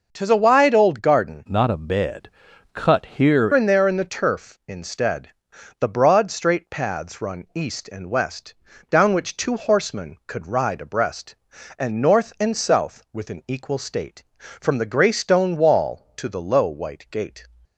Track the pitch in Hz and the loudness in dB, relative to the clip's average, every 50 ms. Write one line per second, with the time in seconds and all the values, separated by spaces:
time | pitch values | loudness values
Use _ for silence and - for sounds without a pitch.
0 | _ _ _ - - - 226 208 208 226 254 269 285 285 240 214 214 196 151 117 | _ _ _ -8 2 2 2 4 6 6 6 6 4 4 6 4 4 4 2 0
1 | - 151 147 127 95 80 80 76 69 - 92 104 123 127 101 80 78 78 92 101 | 2 4 4 4 2 -2 -10 -18 -10 -2 0 0 2 2 0 -4 -4 -4 -2 -2
2 | 92 71 55 - - - _ _ _ _ - _ _ _ _ - - - 151 - | -2 -2 -6 -10 -18 -20 _ _ _ _ -20 _ _ _ _ -4 2 2 2 2
3 | - - - - 131 147 151 139 117 107 285 262 220 202 196 190 190 196 185 185 | 0 -10 -2 2 2 4 4 4 2 2 2 2 2 2 2 2 2 2 0 -2
4 | 185 180 - - - 151 101 82 - - _ _ _ - 98 90 85 - - - | -6 -8 -6 -2 -2 -2 -2 -2 -8 -20 _ _ _ -14 -14 -12 -12 -14 -6 -4
5 | 123 110 87 71 69 _ _ _ _ _ _ - - - _ _ 123 113 98 120 | -2 -2 -2 -4 -10 _ _ _ _ _ _ -20 -20 -20 _ _ -6 -4 0 2
6 | 127 151 180 208 226 180 - - - 170 175 170 _ _ - - 135 104 92 78 | 4 6 6 4 2 0 -8 -2 -2 0 0 -2 _ _ -8 -6 -6 -4 -6 -8
7 | 82 92 - - 110 98 92 87 - _ _ 165 165 120 - - _ - 98 95 | -8 -12 -10 -8 -8 -8 -8 -10 -14 _ _ -8 -8 -8 -8 -10 _ -14 -14 -14
8 | 92 87 110 127 101 76 - - _ - _ _ _ _ - - _ _ - 156 | -10 -4 -4 -4 -4 -4 -8 -16 _ -20 _ _ _ _ -20 -20 _ _ 2 4
9 | 190 214 196 175 165 - - - - 247 247 220 - - 214 202 - - - 104 | 4 4 2 -2 -4 -6 -10 -6 -6 -4 -6 -4 0 2 2 2 0 -4 -10 -10
10 | 87 73 - _ _ - - 113 82 82 107 127 135 113 92 78 82 - 98 110 | -10 -10 -14 _ _ -12 -12 -12 -8 -4 -2 -2 -2 -2 -4 -6 -10 -6 -2 -2
11 | 113 80 - - - - _ _ _ _ _ - - - - _ 135 120 107 113 | -2 -2 -4 -12 -20 -20 _ _ _ _ _ -20 -20 -20 -8 _ -4 -4 -2 0
12 | 127 151 196 233 220 - - _ 208 226 220 - - - 160 110 80 71 - - | 2 4 4 4 2 -4 -6 _ -4 -2 -2 -4 0 2 2 2 2 -4 -10 -20
13 | _ _ - 110 107 - 104 78 _ - 131 131 - - 139 131 - - - 107 | _ _ -10 -10 -8 -8 -12 -12 _ -8 -10 -8 -6 -8 -8 -6 -6 -6 -8 -8
14 | 80 64 _ - _ _ _ _ - - - - - - 143 120 113 107 113 131 | -8 -8 _ -20 _ _ _ _ -20 -20 -20 -4 2 2 2 2 0 -2 2 4
15 | 175 226 220 - - - 185 180 185 185 175 151 160 160 131 95 78 62 60 _ | 4 4 2 -2 2 2 2 4 4 0 0 2 4 4 4 4 2 -2 -8 _
16 | _ _ _ - - 117 - 92 85 90 120 139 110 85 76 73 85 78 76 _ | _ _ _ -10 -10 -8 -6 -8 -4 0 2 2 2 0 -4 -6 -10 -10 -10 _
17 | - _ - 107 101 69 _ - - - _ _ _ _ _ | -20 _ -8 -8 -8 -8 _ -20 -20 -20 _ _ _ _ _